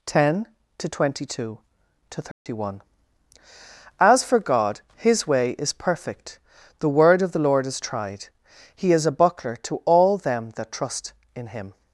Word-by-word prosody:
Ten 155 +7 +1 0.3
to 180 - -6
twenty 145 -3 -3
two 115 -3 -9 0.5
to - - -10
thirty 110 -3 -12
one 100 -1 -8 1.2
As 250 +2 +7
for 245 -2 +2
God, 110 - -1
his 230 -6 +1
way 125 -4 +1
is 145 0 -3
perfect; 180 -4 -6 0.4
the 155 - 0
word 165 +6 +6
of 190 -3 -1
the 170 - -3
LORD 140 -2 +2
is 135 0 -6
tried: 100 -1 -8 0.5
he 185 -3 +1
is 160 -1 +2
a 160 - +2
buckler 135 -7 0
to - - -8
all 180 +4 +5
them 115 -11 -5
that 110 0 -10
trust - - -7 0.2
in 120 -2 -12
him. 100 -2 -13
145 Hz, 160 wpm, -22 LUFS, 115-175 Hz, 1.2 s, As